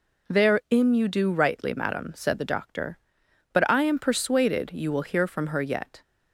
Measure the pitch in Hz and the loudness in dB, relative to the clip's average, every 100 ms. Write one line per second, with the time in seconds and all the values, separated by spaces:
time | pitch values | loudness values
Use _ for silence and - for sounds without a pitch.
0 | _ _ _ 190 214 208 _ 240 247 233 | _ _ _ 2 4 2 _ 2 4 2
1 | 220 196 196 170 147 - - 131 110 - | 2 0 0 2 2 2 -6 -4 -4 -6
2 | - 160 - - 143 - - - - 175 | -10 -6 -4 -4 -4 -6 -6 -8 -8 -10
3 | _ _ _ _ _ - - 247 302 294 | _ _ _ _ _ 0 2 2 2 0
4 | - 233 - 254 247 - - 170 156 143 | 0 -2 0 2 2 0 -6 -6 -2 -2
5 | 147 175 180 - 151 147 139 - - - | -2 -2 -2 -2 -4 -4 -4 -6 -6 -16
6 | _ _ _ | _ _ _